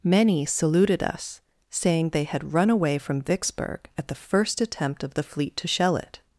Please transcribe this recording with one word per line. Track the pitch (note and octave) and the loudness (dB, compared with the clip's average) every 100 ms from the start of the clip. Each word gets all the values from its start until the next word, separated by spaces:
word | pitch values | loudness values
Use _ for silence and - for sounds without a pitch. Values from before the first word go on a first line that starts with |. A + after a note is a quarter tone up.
Many | F3 F#3 A3+ E3+ | 4 4 4 2
saluted | D3 - D#3+ E3+ G#3 F3+ | 0 0 2 4 4 2
us, | - - - - _ _ _ | -2 -4 -12 -16 _ _ _
saying | - F3+ E3 D#3+ | -2 0 2 0
they | D3+ | -2
had | D3+ C#3+ C#3+ | -2 -6 -2
run | D#3 G#3 | 2 2
away | A3+ D#3 C#3+ | 2 2 -2
from | - C#3 | -2 -4
Vicksburg | C3+ F#3 - - - - - - | -2 -2 -2 -6 -8 -8 -12 -12
at | - | -10
the | |
first | C3 - G3 A3 - | -12 0 0 2 -2
attempt | A3+ - C#3 C#3+ | -4 -2 -4 -4
of | C3+ | -6
the | - | -6
fleet | D3 - C#3+ - | -6 -4 -6 -4
to | |
shell | E3+ - F3+ C#3+ | -6 0 2 0
it. | - - _ | -6 -20 _